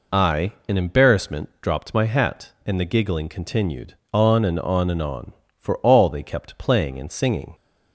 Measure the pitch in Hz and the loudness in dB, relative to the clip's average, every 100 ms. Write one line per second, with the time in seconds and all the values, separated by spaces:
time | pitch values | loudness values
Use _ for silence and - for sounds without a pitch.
0 | _ 98 90 76 95 - - 98 90 131 | _ 0 2 0 -4 -6 -4 -2 0 4
1 | 135 101 - 76 - _ - 78 - 110 | 6 4 0 -8 -10 _ -4 -4 -2 -2
2 | 110 131 95 - - _ - 95 87 113 | 0 0 -2 -4 -20 _ -6 -4 0 0
3 | 104 82 78 - 85 117 95 64 55 _ | 0 -4 -4 -8 -4 -2 -2 -4 -12 _
4 | _ 107 110 113 101 85 - 92 90 85 | _ 2 4 4 2 -2 0 0 0 -2
5 | 76 64 - - _ _ - - 113 127 | -4 -6 -12 -20 _ _ -6 0 4 6
6 | 90 73 73 80 - - - 117 71 65 | 4 0 -8 -10 -10 -8 0 0 0 -6
7 | 71 - 131 82 53 - _ _ _ | -12 -4 -2 -2 -6 -18 _ _ _